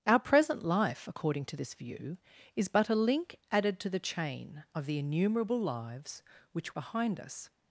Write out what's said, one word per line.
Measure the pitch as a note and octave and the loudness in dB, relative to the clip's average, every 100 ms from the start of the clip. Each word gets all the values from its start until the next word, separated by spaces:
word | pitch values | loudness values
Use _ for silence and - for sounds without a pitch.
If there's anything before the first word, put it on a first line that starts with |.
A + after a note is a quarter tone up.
| - | 6
Our | A#3 | 4
present | - C#4+ D#4 C#4+ | 8 6 6 0
life, | E3 F3+ G#3 B2+ - | 0 2 2 -2 -10
according | - D#3 D3 | -2 0 0
to | C#3 | -4
this | C#3+ C3+ | -6 -8
view, | - A#2+ - B2+ F3+ _ - - | -8 -12 -10 -10 -10 _ -20 -8
is | - F#3+ | -2 2
but | G#3 G#3+ | 2 4
a | |
link | A3 A3 C#4+ F4 - _ | 2 2 2 -2 -14 _
added | G#3 G3+ F#3+ | 2 2 -2
to | G3 | -4
the | F#3 | -4
chain | - - D3+ B2 A#2+ D3 - | -4 -4 -4 -6 -10 -14 -8
of | D#3+ C#3 | -6 -2
the | D3 | -2
innumerable | C#3+ D#3 G3+ A3+ G#3+ A#3+ | 0 2 2 2 0 0
lives | F#3+ A#2+ A#2 B2 - - - - _ | 0 -4 -6 -10 -12 -16 -18 -20 _
which | E3+ - | -8 -6
behind | D#3 C3 A3+ A#3 F3+ | -10 -6 -2 -2 -2
us. | - - - _ _ | -8 -14 -16 _ _